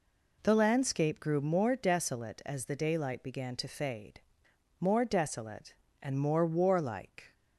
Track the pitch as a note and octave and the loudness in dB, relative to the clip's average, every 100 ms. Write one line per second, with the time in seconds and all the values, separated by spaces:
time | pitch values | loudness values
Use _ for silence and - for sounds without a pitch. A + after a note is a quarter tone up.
0 | _ _ _ _ - A3 G#3+ B3 C4 - | _ _ _ _ 2 4 6 4 0 0
1 | D#3 D3 D#3 D3 D3 E3+ A3 C4 F#3 F3 | 0 0 -2 0 2 2 2 2 2 0
2 | - B2 A2+ - - C#3 B2 C#3 D#3 E3 | 0 -6 -8 -10 -10 -8 -6 -2 -2 -2
3 | C#3 B2 C3+ C3+ B2+ B2 C#3 - D3 A2 | -2 -6 -8 -8 -8 -8 -10 -6 -6 -6
4 | G2+ - _ _ _ _ _ _ F3+ A3 | -12 -20 _ _ _ _ _ _ 2 2
5 | B3 F#3+ D3 - A2 G#2 - _ _ _ | 2 2 0 -4 -8 -12 -14 _ _ _
6 | C#3+ C3+ D3 D#3 E3+ E3 F#3 F#3 C#3 G2 | -4 0 2 2 2 2 4 2 0 -6
7 | - - - _ _ | -10 -20 -20 _ _